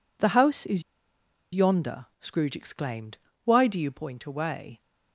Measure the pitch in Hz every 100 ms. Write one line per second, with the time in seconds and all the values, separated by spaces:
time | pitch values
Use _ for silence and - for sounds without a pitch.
0 | _ _ 214 220 285 - - 190 - _
1 | _ _ _ _ _ 185 190 185 127 -
2 | 127 _ - 165 147 - - - 131 113
3 | 110 - _ _ - 233 262 196 143 135
4 | 151 123 - 139 160 143 101 113 _ _
5 | _